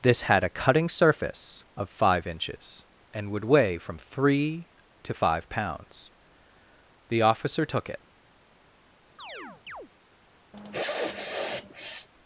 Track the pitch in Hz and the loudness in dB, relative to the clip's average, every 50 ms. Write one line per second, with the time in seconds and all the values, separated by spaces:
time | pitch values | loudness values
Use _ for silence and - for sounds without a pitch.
0 | - 123 120 - - - 107 95 92 95 _ - - 131 131 156 165 170 - - | 6 6 4 4 4 4 4 4 4 0 _ 2 2 4 4 4 2 0 2 4
1 | 180 160 147 - - - - - - - - - - _ _ - 101 - - - | 4 4 4 2 -4 -6 -4 -6 -6 -6 -8 -10 -14 _ _ -8 -8 -8 0 2
2 | 110 98 90 87 85 90 82 80 - - - - - - - - - _ _ _ | 4 4 4 4 0 -6 -6 -6 -8 -8 -8 -12 -14 -16 -16 -16 -18 _ _ _
3 | _ _ - 110 104 101 104 107 101 110 143 147 120 98 87 82 - - 87 80 | _ _ -10 -8 -6 -4 -4 -4 2 4 6 6 6 4 0 -6 -8 -10 -12 -12
4 | - _ - 135 135 143 143 139 147 151 160 170 170 _ _ _ _ _ _ _ | -16 _ -4 2 4 4 4 4 0 -2 -4 -8 -12 _ _ _ _ _ _ _
5 | - - 117 - - 85 80 82 - _ - 113 107 92 73 - - _ - - | -8 -8 -2 0 2 2 2 0 -4 _ -6 -4 -4 -4 -6 -8 -12 _ -16 -16
6 | - - _ _ _ _ _ _ _ _ _ _ _ _ _ _ _ _ _ _ | -16 -16 _ _ _ _ _ _ _ _ _ _ _ _ _ _ _ _ _ _
7 | _ - 120 113 110 110 113 - - 143 - - 156 - - 123 - - - - | _ -2 0 4 4 4 4 2 -2 -4 -2 -2 -2 0 -2 -4 -4 -4 -12 -12
8 | _ _ _ _ _ _ _ _ _ _ _ _ _ _ _ _ _ _ _ _ | _ _ _ _ _ _ _ _ _ _ _ _ _ _ _ _ _ _ _ _
9 | _ _ _ - 988 762 587 - 1017 762 - - _ - 1077 - 403 - _ _ | _ _ _ -18 -16 -14 -14 -14 -14 -16 -18 -20 _ -16 -16 -16 -16 -18 _ _
10 | _ _ _ _ _ _ _ _ _ _ - 208 - - - - - - - - | _ _ _ _ _ _ _ _ _ _ -20 -16 -14 -8 -6 -4 -4 -4 -2 -2
11 | - - - - - - - - - - - - - - 98 - - - - - | -4 -4 -4 -6 -8 -6 -4 -4 -4 -4 -6 -8 -8 -12 -16 -12 -8 -8 -8 -8
12 | - _ _ _ _ | -10 _ _ _ _